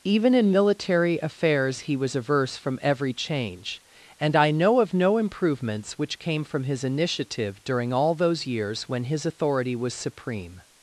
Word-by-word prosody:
Even 220 Hz, +6 st, +4 dB
in 230 Hz, -6 st, +5 dB
military 185 Hz, -4 st, +3 dB
affairs 145 Hz, -5 st, 0 dB
he 145 Hz, +3 st, -2 dB
was 135 Hz, 0 st, -3 dB
averse 135 Hz, 0 st, 0 dB
from 130 Hz, -3 st, -5 dB
every 140 Hz, -2 st, 0 dB
change, 115 Hz, -, -5 dB, 0.4 s
and 150 Hz, +2 st, +1 dB
I 150 Hz, -1 st, +7 dB
know 185 Hz, +11 st, +4 dB
of 205 Hz, -6 st, +2 dB
no 190 Hz, +4 st, +4 dB
improvements 140 Hz, -, -3 dB
which 150 Hz, -1 st, -3 dB
came 155 Hz, -3 st, -3 dB
from 150 Hz, -1 st, -5 dB
his 135 Hz, -1 st, -4 dB
initiative 130 Hz, -, -2 dB
during 125 Hz, -1 st, -2 dB
all 150 Hz, +6 st, +3 dB
those 170 Hz, -3 st, 0 dB
years 110 Hz, -3 st, -4 dB
when 125 Hz, -2 st, -3 dB
his 155 Hz, +5 st, -3 dB
authority 140 Hz, -6 st, -1 dB
was 120 Hz, 0 st, -4 dB
supreme. 90 Hz, -11 st, -9 dB
145 Hz, 165 wpm, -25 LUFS, 125-170 Hz, 0.4 s, I